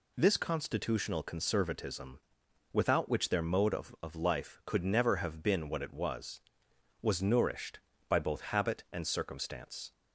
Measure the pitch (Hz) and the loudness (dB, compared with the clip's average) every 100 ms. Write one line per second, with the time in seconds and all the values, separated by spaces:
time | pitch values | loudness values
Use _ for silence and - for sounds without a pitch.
0 | _ - 160 - - 160 - 107 - 110 | _ 2 4 4 -2 -2 -2 -2 0 0
1 | - 85 - 82 - 107 85 - 69 - | 2 -2 -2 -4 0 2 2 -2 -6 -8
2 | 65 65 _ _ _ _ _ 107 101 143 | -10 -14 _ _ _ _ _ 2 4 2
3 | - 117 - 87 82 92 107 - - - | 2 0 2 0 2 2 2 0 -6 -12
4 | 82 80 87 76 - - - 104 90 107 | -10 0 0 0 -4 -14 -2 0 2 2
5 | 120 92 87 80 104 95 76 73 69 69 | 2 0 -2 -2 0 0 0 -4 -4 -4
6 | 82 60 - - _ _ _ _ _ _ | -4 -4 -10 -16 _ _ _ _ _ _
7 | 113 90 98 120 90 - - - _ _ | 0 2 4 4 2 0 -10 -12 _ _
8 | _ 90 78 76 - 104 104 104 - 90 | _ 2 2 -2 0 0 2 -2 -6 -4
9 | 80 - - 69 - 64 - - - _ | -2 -2 -4 -6 -8 -8 -10 -12 -12 _
10 | _ | _